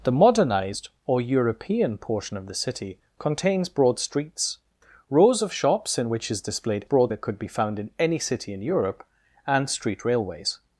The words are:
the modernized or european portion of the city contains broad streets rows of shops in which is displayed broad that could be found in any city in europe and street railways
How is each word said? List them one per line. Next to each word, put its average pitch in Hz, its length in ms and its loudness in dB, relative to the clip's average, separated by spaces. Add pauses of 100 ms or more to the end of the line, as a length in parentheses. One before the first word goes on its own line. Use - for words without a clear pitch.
the 131 80 2
modernized 127 760 4 (160)
or 127 160 0
european 127 760 0
portion 104 400 -6
of 95 100 -10
the 95 80 -12
city 101 420 -6 (220)
contains 180 500 0
broad 123 300 2
streets - 580 -6 (520)
rows 214 320 6
of 208 120 -4
shops - 440 0
in 120 120 -2
which 113 220 -4
is 104 100 -4
displayed 104 440 -4
broad 123 300 4
that 107 120 -6
could 104 160 -6
be 107 100 -8
found 107 320 -2
in 104 200 -8
any 165 200 0
city - 340 -4
in 98 80 -8
europe 110 440 -2 (400)
and 139 240 0
street - 340 -4
railways 98 560 -2 (200)